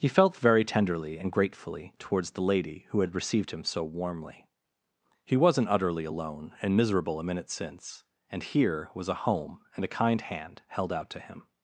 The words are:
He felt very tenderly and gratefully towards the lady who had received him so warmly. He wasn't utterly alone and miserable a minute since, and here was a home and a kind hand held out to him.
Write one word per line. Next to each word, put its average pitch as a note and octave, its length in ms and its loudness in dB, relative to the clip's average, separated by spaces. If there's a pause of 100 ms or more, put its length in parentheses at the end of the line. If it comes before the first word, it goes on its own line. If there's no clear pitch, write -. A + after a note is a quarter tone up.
He C#3+ 60 2
felt F#3+ 280 6
very A2+ 300 6
tenderly E2+ 540 0
and F#2 120 -4
gratefully E2+ 680 -4
towards F#2 320 -2
the - 100 -6
lady F#2 480 0
who G#2 120 2
had F2 120 -2
received F#2+ 380 -2
him E2 120 -10
so - 200 -4
warmly. E2 640 -8 (760)
He - 140 2
wasn't C3+ 320 4
utterly F2 360 2
alone D#2 540 -8
and G2 160 2
miserable F#2+ 440 2
a D#2+ 40 -6
minute F2+ 280 -4
since, - 520 -12 (240)
and F#2+ 140 -6
here E2+ 540 0
was F2+ 120 -4
a F#2 60 -2 (160)
home D#2+ 300 -2 (160)
and F#2+ 100 -2
a - 20 -6
kind A2+ 360 0
hand E2 460 -12
held F#2 220 -4
out D#2+ 200 -6
to - 100 -12
him. - 280 -16 (160)